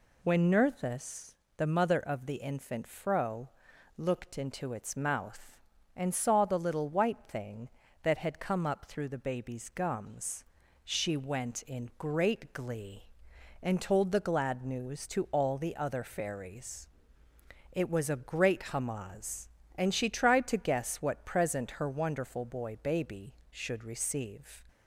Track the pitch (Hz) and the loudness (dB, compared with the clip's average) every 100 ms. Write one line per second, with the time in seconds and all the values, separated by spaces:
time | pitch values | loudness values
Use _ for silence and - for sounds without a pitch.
0 | _ _ 170 175 175 190 277 - 127 123 | _ _ 2 6 6 6 6 2 -4 -4
1 | - - - _ _ - 156 165 175 165 | -8 -12 -16 _ _ -2 2 4 4 4
2 | - 139 131 143 139 139 - 117 - - | 2 -4 -4 -6 -4 -6 -4 -8 -6 -6
3 | - 190 117 110 127 _ - - - - | 0 2 2 -4 -10 _ -20 -20 -20 -4
4 | 165 175 - - 135 - 135 110 - - | -2 -2 -4 -6 -6 -6 -6 -6 -6 -2
5 | 147 131 101 - - - _ _ _ - | 0 0 -2 -12 -20 -20 _ _ _ -4
6 | 180 175 - 214 202 185 170 156 147 170 | -2 2 4 6 6 2 0 0 0 2
7 | 226 208 - 113 104 107 120 - _ _ | 2 0 -8 -8 -8 -12 -14 -16 _ _
8 | 160 151 170 139 - 190 160 - - - | 0 2 0 -4 -2 0 0 -2 -6 -6
9 | 143 131 135 123 120 117 - - 180 113 | -4 -4 -4 -4 -6 -10 -10 -4 -2 -2
10 | 104 113 - - - _ _ _ - - | -6 -10 -8 -8 -12 _ _ _ -6 -2
11 | 175 151 135 139 123 117 - 127 120 - | 0 0 0 -2 -2 -6 -8 -8 -8 -6
12 | 156 156 185 226 - - 123 113 98 98 | -2 2 2 2 -6 -10 -8 -8 -10 -14
13 | - - - - - - 175 180 - 196 | -18 -20 -20 -20 -20 -6 0 0 4 4
14 | 190 202 185 165 135 127 127 127 127 143 | 6 2 2 2 2 0 -2 -4 -6 -8
15 | - 196 180 147 135 135 165 - 143 131 | -2 -2 2 2 2 2 -2 -2 -2 -2
16 | 113 - 104 101 92 110 - - - - | -4 -6 -4 -6 -8 -12 -12 -14 -16 -20
17 | _ - - - - - - 185 180 165 | _ -20 -20 -20 -20 -20 -8 -2 0 2
18 | 143 135 123 160 190 170 - 139 123 107 | 0 -2 -2 6 6 6 -2 -2 -2 -4
19 | 95 98 - - - - - - 185 185 | -8 -10 -10 -10 -12 -20 -16 0 0 2
20 | 233 - 240 254 262 208 - 127 113 - | 0 4 6 6 4 -2 2 0 0 -2
21 | 147 - - 185 165 139 120 - 147 135 | -2 -2 0 2 2 2 -4 -4 -4 0
22 | 160 143 127 123 120 127 117 110 139 165 | -2 -2 -4 -6 -6 -6 -6 -4 0 0
23 | 139 101 104 - - - - 117 113 113 | 0 -8 -12 -18 -20 -10 -6 -4 -6 -4
24 | - 143 113 104 - - - _ | -2 -2 -4 -10 -18 -20 -20 _